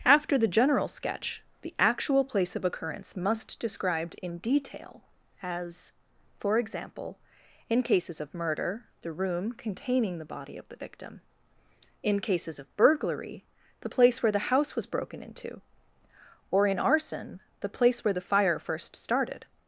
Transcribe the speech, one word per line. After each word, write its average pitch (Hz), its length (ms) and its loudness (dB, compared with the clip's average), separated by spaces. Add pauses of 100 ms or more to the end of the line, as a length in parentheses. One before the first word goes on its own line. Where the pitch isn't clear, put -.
After 294 320 6
the 226 120 4
general 233 400 4
sketch, - 560 -6 (180)
the - 160 -10
actual 262 480 4
place 190 300 0
of 185 100 -2
occurrence - 500 -4
must 196 440 0
described 175 640 -2
in 170 160 -6
detail, - 640 -2 (400)
as 175 500 -4 (440)
for 208 200 2
example, - 640 -6 (500)
in 240 140 2
cases 180 360 2
of - 140 -6
murder 165 540 -4 (160)
the 170 80 -6
room 180 400 -2
containing 220 680 -2
the, 160 80 -8
body 143 320 -10
of - 120 -14
the - 60 -12
victim, - 460 -12 (800)
in 202 180 2
cases 175 380 0
of - 180 -14
burglary 214 680 2 (380)
the 220 100 -6
place 247 340 6
where 214 80 4
the 202 160 -2
house 285 300 0
was 214 100 -4
broken - 340 -6
into, - 400 -10 (880)
or 196 160 4
in 196 140 2
arson 190 600 0 (180)
the 202 100 -6
place 240 360 2
where 208 80 2
the 180 80 -2
fire 196 360 2
first - 380 -6
started. - 520 -2 (200)